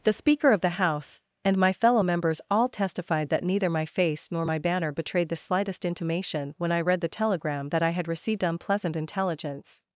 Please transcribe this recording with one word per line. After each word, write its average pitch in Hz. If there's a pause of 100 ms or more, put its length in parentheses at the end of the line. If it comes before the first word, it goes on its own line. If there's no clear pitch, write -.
The 214
Speaker 294
of 196
the 180 (120)
House 151 (240)
and 196
my 190
fellow 233
members 175 (100)
all 233
testified 170
that -
neither 190
my 160
face 160
nor 165
my 160
banner 170
betrayed 165
the 165
slightest 190
intimation 165
when 170
I 170
read 175
the 165
telegram 156
that 165
I 165
had 170
received 190
unpleasant 170
intelligence. 156 (180)